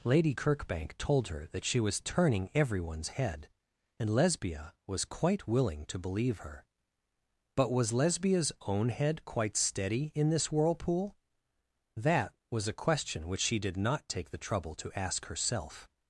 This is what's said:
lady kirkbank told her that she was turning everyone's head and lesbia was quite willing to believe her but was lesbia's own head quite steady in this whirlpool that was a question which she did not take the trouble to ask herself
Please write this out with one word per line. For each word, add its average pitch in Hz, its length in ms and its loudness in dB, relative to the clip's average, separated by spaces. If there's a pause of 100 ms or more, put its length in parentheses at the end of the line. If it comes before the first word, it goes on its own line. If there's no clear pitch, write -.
lady 147 300 4
kirkbank 98 640 -2
told 135 300 2
her 76 240 -8
that 92 140 -6
she - 160 0
was 101 180 0
turning 113 540 2
everyone's 90 680 -2
head 85 300 -4 (500)
and 110 100 0
lesbia 107 640 0 (140)
was 95 160 -2
quite - 440 0
willing 107 400 0
to - 120 -6
believe 101 400 -2
her 76 260 -14 (880)
but 127 180 4
was 117 220 4
lesbia's 170 580 2 (140)
own 104 240 2
head 147 340 -2
quite 107 320 -2
steady 113 580 -2
in 151 140 4
this 160 240 0
whirlpool 170 640 0 (800)
that 127 380 2 (160)
was 110 180 -2
a - 160 -6
question 85 440 -2
which 95 120 -2
she - 180 0
did 95 200 -2
not 120 280 0
take - 240 -6
the - 140 -10
trouble 82 320 -2
to - 160 -10
ask 92 340 -4
herself - 640 -6 (220)